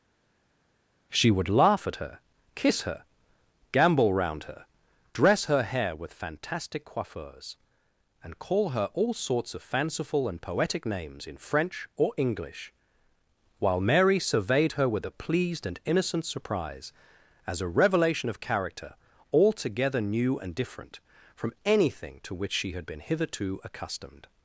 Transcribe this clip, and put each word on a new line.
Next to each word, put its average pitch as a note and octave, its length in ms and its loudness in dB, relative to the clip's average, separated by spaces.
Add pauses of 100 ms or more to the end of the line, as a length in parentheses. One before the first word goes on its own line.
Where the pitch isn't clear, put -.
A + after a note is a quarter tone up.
(1120)
She - 180 6
would F#2 180 2
laugh D3+ 400 4
at - 80 -6
her, - 240 -10 (340)
kiss - 280 0
her, - 200 -6 (720)
gambol C3+ 420 6
round E2 300 0
her, - 200 -14 (480)
dress F#3+ 340 4
her C#3 180 2
hair G2+ 320 -2
with D#2+ 180 -10
fantastic - 720 -8
coiffures, - 720 -10 (680)
and E2+ 160 -14
call F#3+ 320 0
her A2 240 0
all A3+ 180 0
sorts - 400 -2
of - 100 -10
fanciful C#3+ 680 -2
and G2+ 120 -6
poetic A#2+ 460 -2
names D#2 400 -6
in D#2 100 -12
French - 600 -2
or F3 200 2
English, G2+ 560 -4 (840)
while F#2 220 2
Mary F3 400 4
surveyed B2+ 520 2
her C3+ 160 0
with G#2 160 0
a F#2+ 60 -6
pleased F3 560 -2
and F2+ 180 -6
innocent E3 400 0
surprise, D#2 680 -6 (520)
as F2 160 -4
a F2+ 80 -2
revelation E3 600 2
of G#2 100 -6
character F#2+ 560 -4 (380)
altogether C3+ 680 2
new A#2 380 0
and F#2 160 -10
different - 460 -8 (340)
from - 180 -6 (120)
anything D3+ 580 0
to - 120 -10
which F#2+ 180 -4
she F#2+ 200 -4
had F2 140 -8
been D#2 140 -10
hitherto D3+ 640 -4
accustomed. - 640 -12 (160)